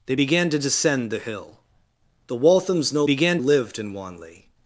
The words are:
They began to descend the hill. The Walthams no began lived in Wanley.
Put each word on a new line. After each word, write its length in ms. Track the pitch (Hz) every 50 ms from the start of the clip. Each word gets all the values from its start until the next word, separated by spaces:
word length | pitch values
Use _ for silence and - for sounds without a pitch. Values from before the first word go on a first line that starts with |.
| _
They 100 | - 131
began 360 | 135 143 135 160 175 175 170
to 100 | 151 147
descend 520 | 139 139 - - - 160 143 131 120 107
the 80 | 113 104
hill. 360 | - 117 107 98 85 76 - _ _ _ _ _ _ _ _ _ _ _ _ _ _
The 100 | - 131
Walthams 560 | 120 135 160 185 185 185 196 185 170 139 123 135
no 120 | 151
began 360 | 147 147 143 135 165 175 175
lived 420 | 170 123 139 147 139 120 104 - -
in 140 | 107 104
Wanley. 540 | 98 98 95 92 90 85 82 82 82 92 _ _ _ _ _